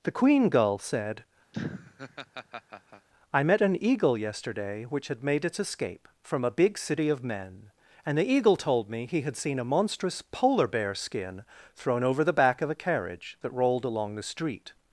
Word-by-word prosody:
The - - -2
queen 260 -3 +6
gull 100 - +4
said: 105 +2 -5 2.1
"I 140 - +4
met 200 +8 +5
an 195 -3 +4
eagle 220 - +3
yesterday, 105 0 -6
which 140 +2 -5
had 140 -1 -7
made 145 +3 +1
its 170 +3 -3
escape 205 -1 -5
from 145 -6 -3
a 120 - +1
big 195 +5 +3
city 150 -1 -1
of 140 -4 -1
men. 100 -2 -9 0.3
And 150 +1 0
the 260 - +2
eagle 225 -9 +6
told 115 -8 0
me 115 +2 -7
he 165 -3 -1
had 150 - -5
seen 140 -4 -3
a 125 - -2
monstrous 185 - 0
polar 260 +1 +3
bear 105 -4 -2
skin 95 0 -7 0.3
thrown 125 -1 -1
over 130 +5 +3
the 180 - +1
back 130 +3 +5
of 155 - -1
a 155 - -2
carriage 145 - -4
that 130 - -6
rolled 125 0 +1
along 105 -3 -4
the 105 - -8
street. 155 - -6
135 Hz, 180 wpm, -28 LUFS, 110-170 Hz, 2.1 s, queen